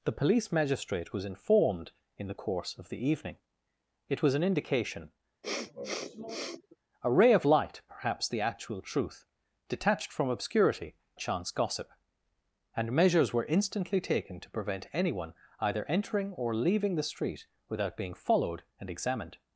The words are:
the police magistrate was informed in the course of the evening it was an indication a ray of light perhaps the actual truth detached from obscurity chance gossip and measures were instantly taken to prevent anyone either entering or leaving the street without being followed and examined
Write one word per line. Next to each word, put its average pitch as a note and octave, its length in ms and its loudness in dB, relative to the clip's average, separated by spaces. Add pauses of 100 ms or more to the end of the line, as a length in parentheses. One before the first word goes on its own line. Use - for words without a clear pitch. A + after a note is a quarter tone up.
the C3+ 80 0
police F3 400 2
magistrate C3+ 600 0
was G2 120 -4
informed G2+ 640 2 (260)
in G#2 100 -6
the G2 140 -8
course - 380 -4
of F2 100 -16
the F#2+ 80 -6
evening B2+ 400 -2 (720)
it C#3 140 -2
was C#3 100 6
an D3 100 2
indication C3+ 680 -2 (1900)
a B2 80 2
ray G#3+ 220 8
of E3+ 120 4
light C#3 420 4
perhaps - 400 -4
the A2 140 -2
actual G#2+ 400 -4
truth - 440 -4 (420)
detached - 440 0
from C3+ 180 0
obscurity B2+ 680 0 (180)
chance F2+ 380 -4
gossip - 400 -2 (840)
and A2+ 160 -2
measures D#3+ 420 4
were A#2 120 2
instantly F#3+ 560 0
taken F#2 380 -2
to - 100 -16
prevent G2 440 -4
anyone A#2 420 -2 (240)
either G#2 260 0
entering G3 480 0
or A#2+ 220 -2
leaving F#3+ 400 2
the D#3 80 0
street - 420 -4 (240)
without G2+ 260 -2
being F#2 200 -4
followed F2+ 480 0 (160)
and F#2 100 -8
examined F2+ 480 -4 (180)